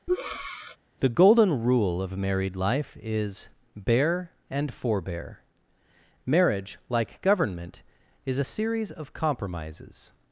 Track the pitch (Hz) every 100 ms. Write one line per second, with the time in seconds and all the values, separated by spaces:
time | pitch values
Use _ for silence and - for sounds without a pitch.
0 | - 359 - - - - - - _ _
1 | 131 117 190 226 202 131 117 127 98 87
2 | 92 95 98 95 95 92 95 131 147 -
3 | 110 110 104 98 - _ _ - 98 117
4 | 151 180 180 _ _ 139 147 - 123 101
5 | 85 85 67 107 _ _ _ _ _ _
6 | _ _ - 160 170 101 98 - _ 117
7 | 110 - 185 196 127 87 87 - - _
8 | _ _ - 131 135 - 220 226 202 -
9 | 147 - 160 135 98 85 78 80 - -
10 | - _ _